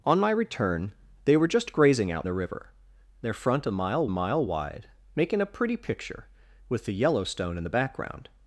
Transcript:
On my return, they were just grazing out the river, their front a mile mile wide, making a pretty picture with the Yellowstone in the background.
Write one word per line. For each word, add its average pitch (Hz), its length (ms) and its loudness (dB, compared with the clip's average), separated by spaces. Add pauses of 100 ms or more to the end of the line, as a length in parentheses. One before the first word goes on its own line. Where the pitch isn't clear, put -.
On 160 160 4
my 208 120 2
return, 104 640 -2 (320)
they 143 120 6
were 160 100 4
just 226 260 0
grazing 131 380 6
out 82 160 -4
the 90 100 -2
river, - 380 -6 (500)
their 113 120 -4
front 131 320 0
a 117 60 0
mile 101 380 0
mile 98 380 0
wide, 78 440 -6 (260)
making 175 260 0
a 202 40 2
pretty 233 300 -4
picture - 540 -8 (400)
with 117 160 -4
the 107 80 -4
Yellowstone 95 640 0
in 85 80 -6
the 82 60 -6
background. - 600 -4 (180)